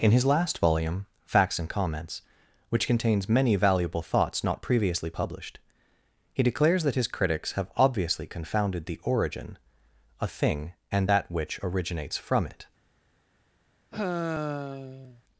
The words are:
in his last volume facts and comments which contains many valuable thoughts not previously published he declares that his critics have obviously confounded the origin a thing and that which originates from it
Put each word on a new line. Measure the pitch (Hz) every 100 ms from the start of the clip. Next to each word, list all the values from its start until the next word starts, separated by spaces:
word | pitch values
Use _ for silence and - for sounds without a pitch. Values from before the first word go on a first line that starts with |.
in | 107
his | 123
last | 131 151 175 -
volume | 82 80 80 90 101 _ _
facts | 104 92 -
and | 80
comments | 107 90 78 82 - _ _ _ _ _
which | 113 -
contains | 117 117 104 95
many | 120 131
valuable | 98 101 92 87 85
thoughts | - 117 82 -
not | 104 85
previously | - 120 101 85 80
published | - 90 90 - - _ _ _ _ _ _ _
he | -
declares | 120 - 156 180
that | 156 127
his | 120
critics | - 90 80 -
have | - 90 -
obviously | 135 120 85 - 80
confounded | 85 82 110 101 90 82
the | 82
origin | - 127 82 - - - _ _ _ _ _ _
a | 107
thing | - 131 73 80 - _
and | 101 95
that | 101 -
which | 85 76 -
originates | 95 92 87 82 71 -
from | - 127
it | 85 - - _ _ _ _ _ _ _ _ _ _ _ _ 214 190 175 165 160 151 147 139 135 135 131 131 120 _